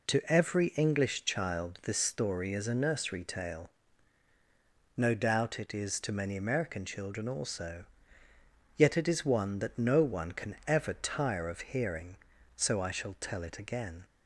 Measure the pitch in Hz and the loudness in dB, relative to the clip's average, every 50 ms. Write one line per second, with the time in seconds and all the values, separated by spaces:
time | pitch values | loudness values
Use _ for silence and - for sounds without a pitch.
0 | _ - - 139 - - 156 170 170 - - 180 175 170 - - 156 156 151 143 | _ 2 0 0 4 6 6 6 6 6 2 2 2 2 2 4 4 4 6 4
1 | 135 113 - - - - - 107 95 92 87 85 87 87 90 - - - 107 - | 4 2 2 -2 -2 -2 -2 0 0 0 0 0 -2 -4 -8 -6 -4 -2 0 0
2 | - - - - 120 101 92 90 90 98 98 104 104 117 120 123 135 156 156 127 | 0 0 0 0 0 0 0 0 0 0 -2 -2 -2 0 0 0 2 0 0 -2
3 | - - - 90 87 - - 92 90 85 82 80 85 - _ _ _ _ _ _ | -4 -4 -6 -6 -6 -6 -6 -6 -4 -4 -6 -8 -10 -14 _ _ _ _ _ _
4 | _ _ _ _ _ _ _ _ _ _ _ _ _ _ _ _ _ _ _ - | _ _ _ _ _ _ _ _ _ _ _ _ _ _ _ _ _ _ _ 2
5 | 120 117 117 101 117 113 110 113 117 - - - 107 - - 104 101 98 - - | 2 2 2 2 2 2 4 2 2 0 -4 -8 -8 -6 -4 -4 -2 -2 -4 -4
6 | - - 104 101 98 98 101 98 95 110 131 160 165 - - 101 92 - - - | -4 -4 -2 -2 -2 -2 -2 -2 -2 0 0 0 -2 -2 -6 -8 -8 -6 -8 -6
7 | 98 98 101 110 107 120 131 147 - - - - 87 85 85 85 - - - - | -6 -6 -6 -6 -6 -6 -6 -6 -6 -6 -6 -6 -8 -8 -8 -10 -14 -18 -20 -20
8 | - _ - - - - - - - - _ - _ _ - - 151 147 - 170 | -20 _ -20 -20 -20 -20 -20 -20 -20 -20 _ -20 _ _ 6 6 6 6 6 2
9 | 156 170 165 - - 143 123 110 98 98 101 98 110 107 - - 117 117 135 160 | 2 2 0 0 2 2 2 4 2 0 -2 -2 -4 -4 -2 0 2 6 6 6
10 | 160 131 101 90 80 85 87 - - 104 98 - - - 156 156 - - 90 - | 6 4 0 -4 -4 -4 -6 -8 -8 -8 -10 -8 -2 0 0 2 2 -2 -6 -4
11 | - - - - 147 131 104 87 82 85 85 - - - - 131 120 98 85 80 | -6 -6 -2 0 0 0 0 0 -2 -4 -6 -8 -10 -4 -2 -2 0 0 -2 -4
12 | 85 90 90 - - _ - - - - - - - - 117 101 92 92 - - | -8 -12 -16 -18 -20 _ -20 -20 -20 -20 -6 -2 0 0 2 2 0 -2 -4 -6
13 | - 104 92 _ - - - 90 85 82 - - 101 - 120 123 117 92 82 87 | -8 -8 -8 _ -8 -6 -4 -4 -6 -6 -8 -10 -8 -6 -6 -6 -6 -6 -10 -12
14 | 92 _ _ _ _ | -16 _ _ _ _